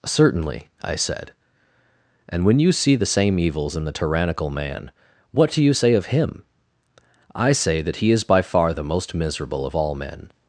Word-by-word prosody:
Certainly, 85 - +1
I - - -4
said. - - -3 1.0
And 85 +1 -3
when 110 +6 +5
you 170 +4 +5
see 140 -5 +3
the 115 - -1
same 100 -1 +2
evils 80 -3 -2
in 80 -1 -5
the 75 - -5
tyrannical 80 0 -2
man, 70 0 -8 0.4
what 155 +3 +3
do 155 -1 +1
you 145 0 +5
say 120 -3 +3
of 100 -5 +2
him? - - -2 0.9
I 125 +6 +2
say 80 - +1
that - - -5
he 110 +1 +2
is 110 -2 +2
by 95 -3 +4
far 85 -1 +1
the 75 - -7
most 90 +6 -4
miserable 80 -4 -4
of 65 - -7
all 75 -2 -1
men. 70 -1 -12
85 Hz, 190 wpm, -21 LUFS, 75-115 Hz, 1.0 s, when